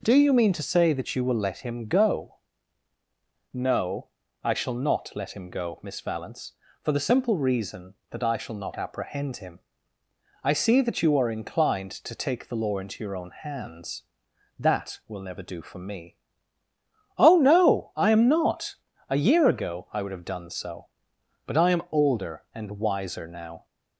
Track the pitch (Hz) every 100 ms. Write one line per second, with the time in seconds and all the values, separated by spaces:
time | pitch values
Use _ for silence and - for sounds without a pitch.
0 | - 269 285 254 220 180 - 175 170 135
1 | 123 131 127 120 98 - 123 120 110 185
2 | 208 82 87 _ _ _ _ _ _ _
3 | _ _ _ _ _ 123 127 117 92 101
4 | - _ _ _ 117 113 - 120 143 123
5 | - - 95 104 90 92 87 85 101 -
6 | - 85 87 - - _ _ _ - 143
7 | - 262 254 180 131 127 98 92 90 _
8 | _ 113 117 113 - 107 98 - 90 -
9 | 101 143 143 127 92 85 _ _ _ _
10 | _ _ _ _ 139 151 - 254 247 -
11 | 160 147 117 110 110 - 151 101 95 -
12 | - - - 120 - 113 107 98 95 -
13 | 104 95 90 - 147 139 90 82 87 -
14 | _ _ _ _ _ - 139 139 - -
15 | _ 104 95 90 85 87 - 92 92 98
16 | 85 _ _ _ _ _ _ _ _ _
17 | _ - 262 359 269 349 359 110 - -
18 | 185 220 240 320 190 - - - _ _
19 | _ 143 151 339 277 113 95 87 - 107
20 | 98 92 87 90 85 - 87 82 - _
21 | _ _ _ _ - 143 180 175 - 156
22 | 147 117 90 78 _ 117 107 101 107 98
23 | 95 - 85 85 82 82 _ _ _